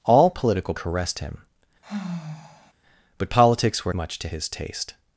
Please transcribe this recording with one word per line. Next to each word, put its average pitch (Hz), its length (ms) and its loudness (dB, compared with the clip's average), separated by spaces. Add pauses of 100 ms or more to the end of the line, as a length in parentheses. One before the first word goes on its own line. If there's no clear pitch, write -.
All 143 280 6
political 95 440 -2
caressed 87 440 -4
him; - 260 -10 (1700)
but 95 120 -4
politics 117 560 4
were 90 80 -4
much 85 240 -6
to - 100 -10
his 78 240 -8
taste. - 460 -12 (200)